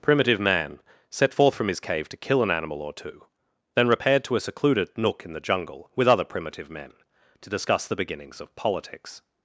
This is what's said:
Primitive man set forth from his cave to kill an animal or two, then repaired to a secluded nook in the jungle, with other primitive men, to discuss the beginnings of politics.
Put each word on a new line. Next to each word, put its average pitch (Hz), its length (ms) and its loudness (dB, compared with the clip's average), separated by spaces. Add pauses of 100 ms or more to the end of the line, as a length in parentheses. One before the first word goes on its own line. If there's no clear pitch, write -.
Primitive 127 380 4
man 85 400 0 (320)
set - 220 2
forth 143 240 4
from 113 120 -2
his 92 140 -2
cave 78 280 -4
to - 80 -14
kill 135 240 0
an 104 100 2
animal 78 300 -4
or 73 120 -10
two, - 320 -16 (500)
then 123 140 4
repaired 135 360 2
to 123 120 -2
a 98 40 0
secluded 104 560 0
nook 110 300 -2
in 85 80 -12
the 78 80 -10
jungle, 80 540 -4
with 127 120 2
other 110 160 6
primitive 78 460 -8
men, 73 240 -14 (480)
to - 80 -20
discuss 98 380 -2
the 113 80 -4
beginnings 73 440 -8
of - 160 -18
politics. - 680 -6 (220)